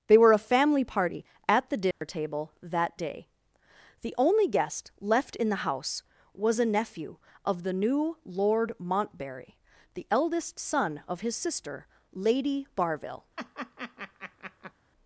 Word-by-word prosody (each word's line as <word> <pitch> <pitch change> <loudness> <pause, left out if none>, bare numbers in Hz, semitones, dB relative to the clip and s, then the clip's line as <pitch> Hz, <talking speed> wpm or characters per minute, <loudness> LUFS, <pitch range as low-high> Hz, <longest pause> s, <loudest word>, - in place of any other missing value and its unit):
They 215 - +11
were 225 0 +10
a - - +7
family 265 +6 +4
party 190 -7 -2 0.2
at 255 +1 +4
the 285 - -1
dinner 185 -5 -2
table 155 -1 -6
that 170 -1 -2
day. - - -7 0.7
The - - -7
only 380 - +5
guest - - -2
left 225 +7 +1
in 230 -2 0
the 200 - -2
house - - -3 0.3
was 225 +3 +1
a 240 - +4
nephew 210 -7 -2 0.3
of 185 -3 -2
the 190 -1 -2
new 280 - 0
Lord 215 +5 +1
Montbarry 175 -8 -5 0.4
the - - -11
eldest 335 0 0
son 170 - -2
of 180 -1 -6
his 230 +1 -3
sister, 335 +5 -5 0.3
Lady 270 +8 0
Barville. 165 -5 -3
215 Hz, 135 wpm, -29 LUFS, 180-255 Hz, 0.7 s, They